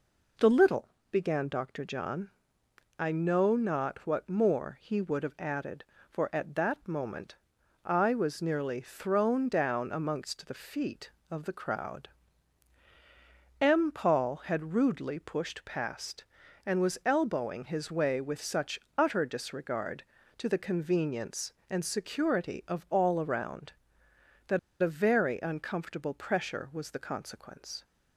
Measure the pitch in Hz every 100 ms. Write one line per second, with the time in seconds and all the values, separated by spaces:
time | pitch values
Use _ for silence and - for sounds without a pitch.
0 | _ _ _ - 220 247 381 147 - _
1 | _ 196 180 151 139 135 131 - 135 135
2 | 87 143 196 _ _ _ _ _ _ -
3 | 160 160 170 180 196 233 220 147 135 -
4 | - 151 - 190 220 139 - - - 208
5 | 175 143 147 - 160 143 - - - _
6 | - - 156 156 151 147 180 294 - 156
7 | 123 76 - - _ _ _ _ - 175
8 | 214 247 160 - 165 147 139 123 - -
9 | 190 196 220 254 262 185 135 120 123 156
10 | 156 147 - - - 131 - 294 262 -
11 | - _ _ 160 156 - - 110 - -
12 | - _ _ _ _ _ _ _ _ -
13 | - - - - _ _ 277 320 320 -
14 | 185 147 123 143 - 160 160 202 269 180
15 | 135 147 - 151 170 - - - 117 -
16 | - - - _ - - - 185 185 -
17 | 240 294 277 143 117 120 127 156 147 165
18 | 143 131 139 147 - 170 143 - _ -
19 | 311 202 139 123 - 135 143 120 98 -
20 | - _ _ - 226 185 - 175 156 180
21 | 156 117 113 - - _ _ 180 170 220
22 | - - 320 208 - 90 - 175 - 196
23 | 180 170 147 120 113 - - _ _ _
24 | _ _ _ _ - 185 _ _ 175 151
25 | 208 233 156 120 165 156 - 175 - 165
26 | 147 139 - 185 - 160 135 156 151 135
27 | - 131 - - - - - - _ _
28 | _